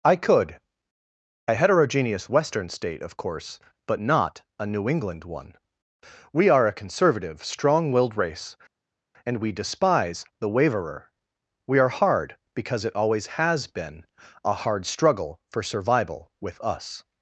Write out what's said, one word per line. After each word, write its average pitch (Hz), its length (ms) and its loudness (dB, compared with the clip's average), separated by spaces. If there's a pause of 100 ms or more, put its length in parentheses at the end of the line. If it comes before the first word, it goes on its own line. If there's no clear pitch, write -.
I 165 120 6
could 131 440 2 (880)
a 113 100 2
heterogeneous 135 760 2
Western 113 400 0
State, - 320 -8
of - 160 -12
course, - 420 -10 (280)
but 104 120 0
not 110 440 0 (180)
a 104 60 -4
New 104 240 -2
England 98 340 -4
one. 85 300 -12 (800)
We 185 160 4
are 131 180 6
a 98 60 0
conservative, 101 720 0
strong 147 480 2
willed 123 240 2
race, 85 400 -4 (680)
and 123 120 -4
we 107 160 -2
despise 104 720 -2 (160)
the 107 80 -2
waverer. 104 640 0 (540)
We 135 140 2
are 131 80 6
hard 127 480 0 (200)
because 117 280 -4
it 113 100 -4
always 110 340 0
has 160 400 -2
been 80 380 -12 (380)
a 101 100 0
hard 101 320 -2
struggle 95 540 -2 (100)
for 110 140 -6
survival 104 680 -2 (120)
with 92 200 -10
us. - 440 -8 (180)